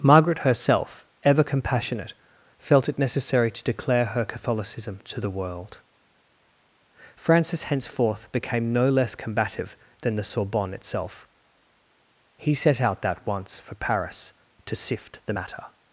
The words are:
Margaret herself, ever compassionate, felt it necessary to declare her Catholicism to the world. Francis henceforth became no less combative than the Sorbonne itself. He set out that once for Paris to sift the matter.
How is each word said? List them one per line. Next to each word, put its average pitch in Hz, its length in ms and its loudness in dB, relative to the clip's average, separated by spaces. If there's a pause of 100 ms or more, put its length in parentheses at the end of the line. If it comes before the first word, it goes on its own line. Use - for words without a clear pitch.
Margaret 156 360 8
herself, - 640 0 (160)
ever 143 220 6
compassionate, 127 720 -2 (420)
felt 139 320 4
it 143 80 -4
necessary 127 540 2
to - 120 -12
declare 123 420 0
her 110 200 -2
Catholicism 107 800 -6
to - 180 -8
the 101 80 -2
world. 92 520 -8 (1300)
Francis 165 480 2
henceforth 120 680 -2
became 117 420 -2
no 123 160 4
less 131 240 2
combative 104 600 -4 (260)
than 113 140 -2
the 104 80 -2
Sorbonne 101 500 -2
itself. - 540 -8 (1080)
He 151 200 0
set 135 260 2
out 107 220 0
that 92 240 -4
once 98 320 -6
for - 160 -14
Paris - 580 -4 (320)
to - 100 -6
sift - 520 -6
the 107 60 -4
matter. - 340 -8 (280)